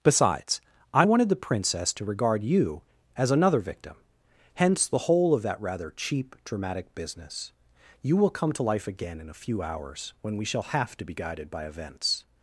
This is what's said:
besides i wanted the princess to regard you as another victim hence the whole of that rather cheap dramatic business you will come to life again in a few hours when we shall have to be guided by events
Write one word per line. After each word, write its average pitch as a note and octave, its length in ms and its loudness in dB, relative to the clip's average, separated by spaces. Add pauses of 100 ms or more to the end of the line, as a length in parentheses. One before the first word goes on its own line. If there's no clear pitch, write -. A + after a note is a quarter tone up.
besides - 580 4 (340)
i D3+ 100 8
wanted A3+ 260 6
the - 160 0
princess F#2 500 -2
to G#2 100 -8
regard G#2+ 360 0
you A2+ 420 0 (340)
as B2+ 160 2
another D#3+ 260 4
victim - 380 -8 (580)
hence F#3 320 2
the - 180 0
whole E3+ 300 4
of G#2+ 80 0
that G2+ 180 -4
rather F2+ 300 -6
cheap - 540 -6
dramatic F#2 500 -6
business - 560 -10 (500)
you C#3 140 2
will G3+ 160 4
come D#3 220 0
to C#3 100 -4
life G#2+ 240 0
again E2+ 320 -8
in D#2 100 -12
a - 140 -16
few A2 180 -2
hours D#2 600 -8
when G#2+ 160 -4
we G#2+ 80 -4
shall - 260 -4
have C3+ 280 -2
to - 60 -8
be F#2 100 -10
guided D#2+ 360 -8
by D#2 160 -8
events - 580 -4 (180)